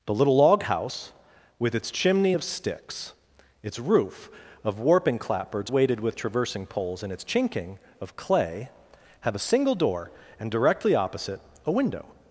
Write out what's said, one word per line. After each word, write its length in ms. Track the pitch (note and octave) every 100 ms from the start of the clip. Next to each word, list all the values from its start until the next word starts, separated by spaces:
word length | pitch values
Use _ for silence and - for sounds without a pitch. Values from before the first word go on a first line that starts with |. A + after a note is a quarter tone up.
| -
The 60 |
little 220 | G#2 C#3+
log 280 | C3+ D3 G3+
house, 480 | - F2 A#2 - - - _ _ _ _
with 160 | A#2+
its 160 | A#2 -
chimney 420 | - F#3 G3 G3
of 100 | F3
sticks, 720 | - - - E2+ - - - - _ _ _ _
its 160 | G#2+ -
roof 520 | B2+ G#3 F#2+ - - - - -
of 160 | A2 G2+
warping 380 | B2+ F3+ F3+ A#2
clapboards 540 | - G2 F#2+ G#2 G2+
weighted 320 | C3 C3 A2+
with 140 | A2
traversing 520 | - A2+ A2+ A#2+ G#2 F#2+
poles 360 | - F#2 F#2
and 80 | G2+
its 120 | F2+
"chinking" 560 | - A#3+ B3+ - F2 G2 - _
of 160 | G2
clay, 540 | - - F#3 F2 F2 B2 - _ - - _
have 140 | A#2+
a 100 | G2+
single 300 | - B3 C4+
door 360 | G#3 A2+ F2 E2 - - -
and, 120 | A2
directly 420 | A2+ C#3 - A3
opposite, 480 | C3+ F#2+ - - F#2+ - -
a 60 | -
window. 340 | G3+ C4+ D#2+ - - _